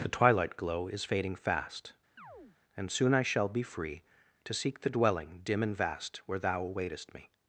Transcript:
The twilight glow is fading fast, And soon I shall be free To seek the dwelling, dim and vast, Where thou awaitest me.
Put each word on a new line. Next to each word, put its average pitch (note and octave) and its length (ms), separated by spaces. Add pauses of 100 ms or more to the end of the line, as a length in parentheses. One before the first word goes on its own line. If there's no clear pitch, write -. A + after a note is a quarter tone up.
The - 80
twilight A2 480
glow F2 300
is G2+ 180
fading F#2+ 320
fast, - 580 (840)
And G2 140
soon C3 240
I C3 80
shall G#2 260
be A#2 140
free D#2 400 (420)
To - 80
seek - 280
the - 100
dwelling, F2+ 560
dim G#2+ 180
and G#2+ 120
vast, E2+ 500
Where F#2+ 140
thou F#2 240
awaitest F#2 500
me. - 160 (200)